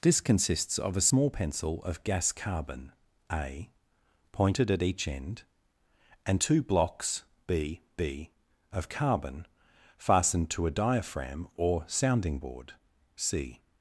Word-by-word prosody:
This 170 Hz, 0 st, +7 dB
consists 115 Hz, -10 st, +2 dB
of 95 Hz, 0 st, -3 dB
a 95 Hz, -, +7 dB
small 135 Hz, +5 st, +7 dB
pencil 80 Hz, -, -4 dB
of 90 Hz, 0 st, -7 dB
gas 95 Hz, -5 st, +2 dB
carbon, 65 Hz, +1 st, -7 dB, 0.4 s
A, 70 Hz, -4 st, -6 dB, 0.6 s
pointed 100 Hz, +4 st, +2 dB
at 95 Hz, -2 st, +2 dB
each 90 Hz, -2 st, -1 dB
end, 65 Hz, -2 st, -8 dB, 0.8 s
and 95 Hz, -1 st, +1 dB
two 155 Hz, 0 st, +5 dB
blocks, 95 Hz, -8 st, 0 dB, 0.2 s
B, 80 Hz, -1 st, -2 dB, 0.2 s
B, 75 Hz, +3 st, -5 dB, 0.4 s
of -, -, -5 dB
carbon 70 Hz, +4 st, -2 dB, 0.5 s
fastened 90 Hz, -3 st, +4 dB
to 85 Hz, 0 st, 0 dB
a -, -, 0 dB
diaphragm 90 Hz, -, -2 dB
or 85 Hz, -1 st, +1 dB
sounding 110 Hz, -, +1 dB
board, 60 Hz, -1 st, -12 dB, 0.4 s
C. 65 Hz, -3 st, -3 dB
85 Hz, 125 wpm, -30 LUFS, 75-95 Hz, 0.8 s, This